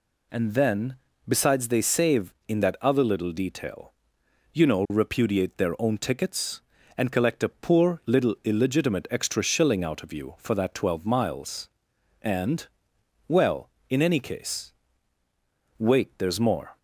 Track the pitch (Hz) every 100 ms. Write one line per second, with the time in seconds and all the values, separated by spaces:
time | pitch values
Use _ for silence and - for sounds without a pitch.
0 | _ _ _ 117 113 107 139 101 120 131
1 | _ _ - 127 147 139 120 117 - -
2 | 170 131 87 _ - 107 98 - 131 139
3 | 123 95 87 82 95 - 67 - - _
4 | _ _ _ _ _ 147 156 95 101 104
5 | 107 - 117 101 92 - 90 - 113 107
6 | - 127 185 - - - _ _ _ -
7 | 123 123 120 - 110 _ - 170 175 170
8 | - 127 123 98 113 107 131 143 135 92
9 | - 123 - - - - 156 101 82 76
10 | - 78 65 - - 104 92 - 98 82
11 | 98 127 98 67 73 - - _ _ _
12 | _ _ 113 92 95 160 - _ _ _
13 | _ _ - 175 123 71 - _ _ 131
14 | 170 160 - - - - - _ _ _
15 | _ _ _ _ _ _ _ _ 110 131
16 | - _ 95 87 113 82 - -